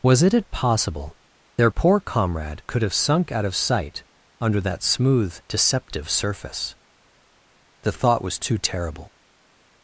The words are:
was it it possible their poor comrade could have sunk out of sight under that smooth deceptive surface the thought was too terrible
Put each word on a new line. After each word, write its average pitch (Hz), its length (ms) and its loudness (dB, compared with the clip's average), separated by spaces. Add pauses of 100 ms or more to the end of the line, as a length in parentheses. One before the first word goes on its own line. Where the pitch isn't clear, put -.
was 127 200 6
it 190 100 4
it 233 160 0
possible 80 640 -2 (420)
their 117 120 4
poor 185 320 4
comrade 82 680 -2
could 113 140 -2
have 101 120 -2
sunk 156 380 0
out 110 120 -2
of 98 120 -4
sight - 480 -2 (360)
under 107 200 2
that 90 200 -4
smooth 123 680 2
deceptive - 600 -2
surface - 680 -4 (1040)
the 107 80 0
thought 120 320 2
was 92 160 -6
too 107 200 -2
terrible 85 520 -6 (720)